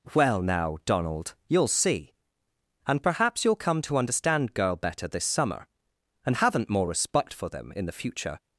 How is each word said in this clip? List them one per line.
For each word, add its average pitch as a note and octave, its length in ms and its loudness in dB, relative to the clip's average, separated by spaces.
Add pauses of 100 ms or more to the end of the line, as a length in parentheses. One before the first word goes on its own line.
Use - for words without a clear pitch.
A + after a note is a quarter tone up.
(120)
"Well, C3 280 4
now, E2+ 440 0
Donald, E2 500 0 (120)
you'll D#3+ 200 4
see! B2+ 460 0 (760)
and C#3 140 0
perhaps A3+ 440 0
you'll A3 100 4
come D#3+ 280 0
to C#3+ 140 -2
understand C3+ 560 0
girl F#2 220 2
better E2+ 320 -4
this - 180 -4
summer, - 420 -2 (580)
and B2+ 120 2
haven't G3 320 2
more G2 180 2
respect - 460 -2
for - 160 -8
them B1+ 280 -10
in F#2+ 100 -4
the E2 60 -6
future." - 480 -8 (200)